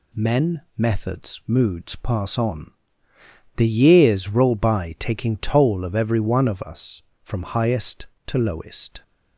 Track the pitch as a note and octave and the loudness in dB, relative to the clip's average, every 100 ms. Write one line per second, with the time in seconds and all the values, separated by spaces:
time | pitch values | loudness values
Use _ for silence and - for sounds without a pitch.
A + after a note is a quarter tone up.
0 | _ A2 A2 B2 E3 E3 _ - A#2 G#2 | _ -4 0 0 0 -4 _ -2 0 0
1 | F#2 E2+ - - - B2 A#2 E2+ - - | -2 -10 -12 -14 -2 2 2 -2 -10 -6
2 | - A#2 G2 - A2+ D#2 - _ _ _ | -2 -2 -2 -2 -4 -4 -12 _ _ _
3 | _ _ - _ _ - A#2 A2 C#3+ F3+ | _ _ -20 _ _ 0 0 6 8 8
4 | C3+ G2 G2+ G#2+ B2+ A2 A2+ G#2+ E2+ - | 6 2 -2 2 2 2 0 0 -4 -6
5 | - A2 A#2 G#2+ - D3 C3 F#2+ F2+ G#2 | -4 -2 -4 -2 0 4 4 0 -2 -2
6 | A2 A2+ G#2+ B2 C3+ F#2+ - - - - | 0 0 2 2 0 -2 -10 -12 -14 -18
7 | _ _ - G2 E2+ A#2 A2+ B2 - - | _ _ -10 -8 -4 -2 0 -2 -4 -10
8 | - _ - C3 A2+ D#2+ - - - - | -16 _ -6 -2 -2 -4 -10 -14 -14 -18
9 | _ _ _ | _ _ _